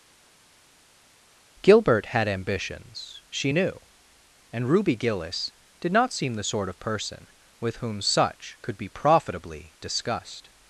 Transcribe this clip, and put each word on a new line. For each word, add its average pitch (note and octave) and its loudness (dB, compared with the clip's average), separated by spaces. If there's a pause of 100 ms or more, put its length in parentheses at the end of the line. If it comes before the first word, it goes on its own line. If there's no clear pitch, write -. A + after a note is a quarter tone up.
(1600)
Gilbert F#3+ 8
had A2 0
ambitions, F#2+ -6 (100)
she - -2
knew, E3 0 (720)
and A#2+ -2
Ruby F3 4
Gillis G2 -4 (280)
did F3 -4
not A#3+ 2
seem B2+ -4
the G#2 -6
sort G2+ -2
of F#2 -10
person - -8 (320)
with A#2 -4
whom G#2 -6
such - 0
could A2+ -8
be F#2+ -10
profitably F2 0
discussed. - -8 (200)